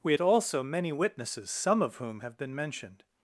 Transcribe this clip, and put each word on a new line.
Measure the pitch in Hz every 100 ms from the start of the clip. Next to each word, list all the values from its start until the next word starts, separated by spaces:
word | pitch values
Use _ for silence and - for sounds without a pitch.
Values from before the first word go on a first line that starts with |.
We | 165
had | 147
also | 180 226 - 143
many | 131 165 175
witnesses, | 147 208 - 113 - 98
some | - 185 220
of | 143 -
whom | 120 107
have | 120 113
been | 131 135
mentioned. | 151 131 101 95 _ _